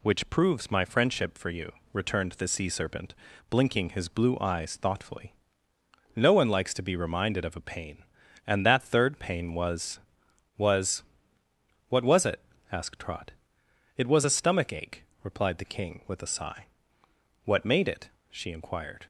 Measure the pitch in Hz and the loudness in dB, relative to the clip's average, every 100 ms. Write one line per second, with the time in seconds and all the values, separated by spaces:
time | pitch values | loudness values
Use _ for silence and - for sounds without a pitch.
0 | 104 98 - - 185 135 - 98 92 - | 2 0 0 2 2 0 0 0 2 2
1 | 123 - 87 - 85 85 - - _ 101 | 2 0 -4 -4 -8 -6 -10 -14 _ -6
2 | - 104 92 - 92 - 95 - 80 - | -2 -2 -2 -4 -4 -2 -4 -2 -6 -6
3 | 87 - - - _ 117 131 110 85 101 | -12 -16 -20 -20 _ 2 4 2 -2 -4
4 | 85 - 123 127 98 87 80 - 98 98 | -4 2 2 2 -2 -2 -4 -4 -2 -4
5 | - - - _ _ _ _ _ _ _ | -8 -16 -16 _ _ _ _ _ _ _
6 | _ - 135 202 120 95 95 - 95 90 | _ 4 6 6 6 2 0 -6 -4 -4
7 | 80 85 107 92 80 85 - 87 78 - | -2 0 0 -2 -4 -8 -12 -12 -12 -16
8 | _ _ _ - - 101 101 127 - 120 | _ _ _ -16 -2 2 6 4 4 2
9 | 127 151 - 87 85 85 87 85 - - | 2 0 -6 -4 -4 -2 -2 -2 -6 -12
10 | _ _ _ _ _ - 104 98 92 - | _ _ _ _ _ 0 2 4 0 -6
11 | - _ _ _ _ _ _ _ _ 127 | -10 _ _ _ _ _ _ _ _ 0
12 | 120 180 117 - _ _ _ 87 - - | 4 4 4 -4 _ _ _ -8 -8 -10
13 | - 85 - - _ _ _ _ _ - | -10 -10 -12 -20 _ _ _ _ _ -4
14 | 123 151 139 - 165 185 - 76 - - | 2 4 4 2 2 2 0 -6 -12 -18
15 | _ _ 95 - 98 85 92 - 87 80 | _ _ -14 -2 0 0 -8 -8 -8 -10
16 | - 92 - - - - - _ _ _ | -10 -10 -8 -8 -8 -12 -20 _ _ _
17 | _ _ _ _ - 101 104 156 160 82 | _ _ _ _ 0 0 4 2 2 -4
18 | - _ _ - - 82 - 87 73 - | -12 _ _ -12 -10 -10 -8 -8 -8 -14